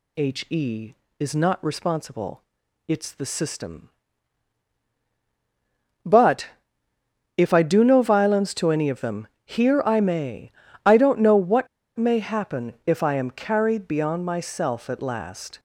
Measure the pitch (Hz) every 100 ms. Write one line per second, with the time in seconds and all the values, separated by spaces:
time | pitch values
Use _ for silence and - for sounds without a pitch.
0 | _ - 139 - - 165 135 110 110 _
1 | _ _ 143 151 170 - 156 147 180 160
2 | - 120 98 - _ _ _ _ - 156
3 | - - 135 - 156 - 90 80 - _
4 | _ _ _ _ _ _ _ _ _ _
5 | _ _ _ _ _ _ _ _ _ _
6 | 170 214 214 135 - _ _ _ _ _
7 | _ _ _ - 175 170 156 202 240 262
8 | 233 208 202 202 196 - 170 156 147 127
9 | 120 104 110 _ _ - 247 285 - 220
10 | 196 170 139 110 120 _ _ - 196 220
11 | 277 240 214 208 175 233 - _ _ -
12 | 233 233 190 214 190 135 120 - - 160
13 | 156 139 127 - - 214 220 220 190 151
14 | 151 170 175 175 165 - 156 117 - 123
15 | 131 117 90 95 - -